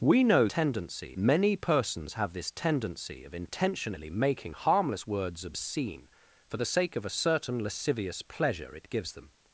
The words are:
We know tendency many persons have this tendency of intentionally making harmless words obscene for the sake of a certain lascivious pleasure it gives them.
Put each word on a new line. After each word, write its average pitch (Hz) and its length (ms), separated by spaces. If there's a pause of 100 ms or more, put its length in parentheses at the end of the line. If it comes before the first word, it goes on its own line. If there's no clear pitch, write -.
We 233 220
know 160 240
tendency 101 720
many 175 400
persons 113 560
have 101 220
this 87 180
tendency 104 720
of 80 100
intentionally 87 760
making 110 420
harmless 160 560
words 92 380
obscene 82 640 (400)
for - 100
the 117 80
sake 180 300
of 104 100
a 95 100
certain 143 460
lascivious 104 640
pleasure 87 520
it - 140
gives 104 220
them. 76 180 (240)